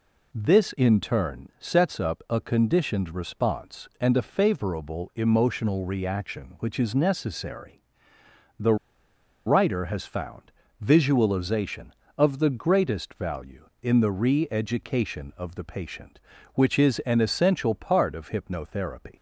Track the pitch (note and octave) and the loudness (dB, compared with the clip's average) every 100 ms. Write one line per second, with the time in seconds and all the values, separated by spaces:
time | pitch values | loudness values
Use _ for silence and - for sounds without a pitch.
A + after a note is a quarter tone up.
0 | _ _ _ A2+ G#2+ G3+ G3 - B2+ G#2+ | _ _ _ -4 4 4 4 2 4 4
1 | - A#2 E2 C2 - _ - E3+ F3+ - | 2 -2 -2 -6 -16 _ 0 2 2 -2
2 | E2+ E2 - A2+ - A#2 A2+ F3 - G2+ | -4 -4 -4 -6 0 0 2 0 -2 -4
3 | F2 F2 E2+ - F2 E2+ - - - _ | -4 -6 -10 -2 -2 -2 -10 -20 -20 _
4 | B2 B2+ - - G#3 G3+ G2+ E2 D2+ D#2+ | 0 0 0 0 0 0 -2 -4 -6 -8
5 | F2+ - A2+ A2+ A#2+ - A2 G2 F#2 F#2+ | -8 -2 2 4 2 0 -2 -2 -2 -4
6 | F#2 G2+ - - C2 - A#2 - A#2 B2 | -2 -4 -6 -12 -14 -8 -6 -2 0 2
7 | F3 F#3 A2 - - B1+ - _ _ _ | 0 0 -6 -8 -10 -10 -16 _ _ _
8 | _ _ _ _ _ _ A2 G#2+ _ _ | _ _ _ _ _ _ 2 2 _ _
9 | _ _ _ _ G#2+ D#3+ F#3 F#2 E2+ G2 | _ _ _ _ 0 2 2 -2 -4 -6
10 | - G2+ C#2 A1+ _ _ _ _ G#2+ D#3+ | -6 -8 -8 -14 _ _ _ _ 4 4
11 | C#3 C3+ G#2+ F#2+ F2 A2 G2 - F2+ _ | 6 2 4 2 -2 -2 -4 -8 -16 _
12 | _ - D3 C3+ D#3 B2 E3 G3 F#3+ G2 | _ 0 2 2 0 0 0 2 2 -2
13 | - - F2 C#2+ C2+ C2 - _ A#2+ A#2+ | -6 -8 -6 -6 -12 -20 -20 _ 2 4
14 | G#2+ F#2+ A#2+ C#3+ D#3+ G#2+ A2 A#2 - B2+ | 4 2 0 0 0 -4 -4 -6 -2 -2
15 | A2 - C#2+ - F2 F2 F2+ G2 E2 - | -2 -6 -12 -10 -10 -8 -10 -10 -10 -12
16 | - - _ - - - C3+ - C#3+ A#2+ | -18 -20 _ -20 -8 2 2 4 2 2
17 | - A#2 A2 - F3+ F#3 B2+ G#2+ - F#3 | 0 2 2 2 2 2 -2 -2 0 0
18 | G2 D2+ - G#2 - F2 D2 G2 F2+ B1+ | 2 -4 -6 -8 -4 -8 -6 -6 -6 -8
19 | - - | -18 -20